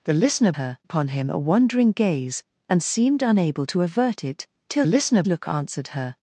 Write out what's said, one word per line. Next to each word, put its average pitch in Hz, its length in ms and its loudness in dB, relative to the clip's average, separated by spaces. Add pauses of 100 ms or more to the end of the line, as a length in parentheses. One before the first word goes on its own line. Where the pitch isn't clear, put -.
The 160 80 0
listener 208 380 2
her 131 300 -6
upon 147 280 -4
him 135 200 -4
a 156 100 -4
wondering 226 540 2
gaze, 139 500 -2 (260)
and 175 140 2
seemed 269 400 0
unable 175 440 2
to 180 160 0
avert 220 420 -2
it, - 220 -8 (200)
till 285 200 0
listener 220 420 2
look 175 240 -2
answered 147 400 -6
her. 127 260 -6 (220)